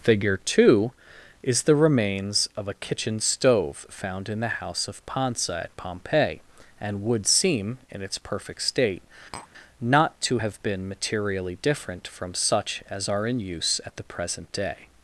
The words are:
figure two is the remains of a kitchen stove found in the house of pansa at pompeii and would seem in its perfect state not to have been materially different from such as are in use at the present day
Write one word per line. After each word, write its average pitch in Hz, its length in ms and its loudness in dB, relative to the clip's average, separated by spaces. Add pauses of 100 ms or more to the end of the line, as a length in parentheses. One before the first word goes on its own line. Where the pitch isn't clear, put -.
figure 101 400 4
two 127 480 6 (520)
is 123 180 0
the 156 140 6
remains 104 800 2
of 101 100 -8
a 98 60 -6
kitchen - 460 -4
stove 104 680 2
found 95 420 -8
in 107 100 -4
the 113 180 -4
house 87 300 -6
of - 180 -12
pansa 120 580 -4
at - 140 -12
pompeii 90 640 0 (400)
and 101 220 -4
would 113 240 0
seem 127 500 2 (140)
in 101 100 -10
its 95 160 -8
perfect - 460 -8
state 104 400 0 (760)
not 143 420 2
to 123 160 0
have 107 260 -4
been 95 260 -4
materially 98 720 -4
different 92 480 -4
from 92 240 -10
such - 480 -2 (100)
as 101 160 -6
are 104 200 0
in 123 120 -2
use 90 460 -2
at - 120 -14
the 104 60 -12
present - 480 -8
day - 380 -6 (140)